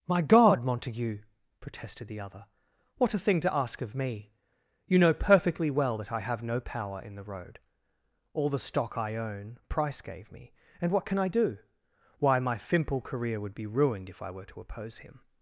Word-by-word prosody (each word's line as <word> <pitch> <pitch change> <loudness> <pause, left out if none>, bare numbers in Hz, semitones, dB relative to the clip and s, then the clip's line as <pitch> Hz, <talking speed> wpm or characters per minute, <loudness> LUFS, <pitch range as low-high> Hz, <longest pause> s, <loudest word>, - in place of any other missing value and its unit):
"My 175 -1 +2
God, 215 - +8
Montague!" 120 -3 -4 0.4
protested - - -12
the 105 -1 -9
other. 100 0 -14 0.5
"What 250 -4 +1
a 210 - 0
thing 185 -3 +2
to 180 - 0
ask 135 -5 -2
of 115 -2 -7
me! 115 -6 -5 0.6
You 185 - +5
know 170 -2 +7
perfectly 175 -4 +4
well 135 -5 0
that 105 0 -9
I 115 - -2
have 120 +2 -5
no 115 +1 -2
power 100 -6 -8
in 105 -3 -15
the 100 - -12
road. 95 -3 -12 0.8
All 145 -1 0
the 140 -1 -2
stock 115 - -3
I 110 -1 -4
own, 110 0 -8
Price 150 -3 -2
gave 105 - -14
me, 120 +1 -20 0.3
and 175 0 -1
what 200 0 0
can 195 -2 -1
I 190 -1 +1
do? 220 - 0 0.6
Why, 135 -2 +4
my 125 -2 -1
fimple 140 - -1
career 120 -4 -4
would 105 -1 -9
be 110 - -8
ruined 110 -4 0
if 95 - -16
I - - -8
were 95 +1 -12
to - - -16
oppose 110 -1 -12
him." - - -21
120 Hz, 200 wpm, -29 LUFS, 105-155 Hz, 0.8 s, God